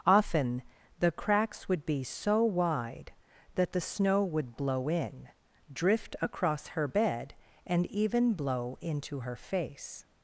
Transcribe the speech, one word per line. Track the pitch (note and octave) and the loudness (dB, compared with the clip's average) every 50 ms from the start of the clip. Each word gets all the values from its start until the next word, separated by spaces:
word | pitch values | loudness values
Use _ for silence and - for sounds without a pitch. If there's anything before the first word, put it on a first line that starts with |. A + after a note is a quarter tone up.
| - | 6
Often | F3+ F#3+ G#3 G#3 - - D#3 C3 A#2+ B2 - - - - _ - _ - - | 6 6 6 6 4 2 2 2 2 -2 -4 -6 -10 -20 _ -20 _ -4 0
the | F3 F3 | 0 0
cracks | - - - - G#3 G#3 A3 A3 - - - - | 0 0 0 2 2 2 2 0 -4 -12 -2 -2
would | F#3 D#3+ - | -2 -2 0
be | - D3+ C#3 C3 | -2 -2 -2 -2
so | - - - - G3+ G#3 A3 A3+ | -4 -6 -4 0 0 2 2 2
wide | A3+ F#3 F3 F3 E3+ D#3 B2+ A#2 A#2 C3+ C#3 - - - - - _ - - - - - | 2 2 0 0 0 0 -2 -2 -6 -8 -12 -14 -16 -20 -20 -20 _ -20 -20 -20 -6 0
that | - C#3 - - | 0 0 2 0
the | F3+ | -2
snow | - - - - G3 G3 G3 G3+ G3+ | -2 -2 0 2 2 4 4 2 2
would | F3+ D#3 D#3 C#3+ A#2+ A#2 | 2 0 -2 -2 -2 -6
blow | - C#3 C#3 C3 C3 B2+ | -4 -2 0 0 0 0
in, | D3 E3+ E3+ C#3 G#2 - B2+ B2+ - - _ _ _ _ _ _ - | 0 0 0 -2 -4 -6 -12 -16 -18 -20 _ _ _ _ _ _ -14
drift | C#3 - E3 F#3 G#3+ A3+ - - - - | -6 0 2 2 2 2 -2 -10 -4 -4
across | E3 - - - - D#3+ D3+ D3+ - | -4 -4 -2 0 0 0 0 0 -6
her | - - E3+ D3+ | -6 -2 -2 -2
bed, | C3+ - G3+ A3+ F#3 B2 A#2 B2+ C#3 - - - - - - _ | 2 2 2 2 2 0 -2 -6 -10 -14 -20 -20 -20 -20 -20 _
and | - F3+ E3+ F3+ | 0 2 2 2
even | - - G3+ G#3+ G#3 A#3+ A#3+ A#3+ A#3+ G#3 | 0 0 0 0 2 4 4 4 2 2
blow | D#3 C#3+ C#3 B2+ B2 A#2+ B2 C3+ - | 2 0 0 0 0 -2 -4 -6 -6
into | - E3+ D3+ D3 - - D3 C3+ | -4 -4 -2 -4 -4 -4 -6 -4
her | A#2 B2+ B2 | -4 -6 -6
face. | - - - G3 F#3 D3+ B2 C#3 - - - - - - _ _ _ | -8 -6 -4 -2 -2 -2 -2 -6 -12 -14 -14 -14 -14 -18 _ _ _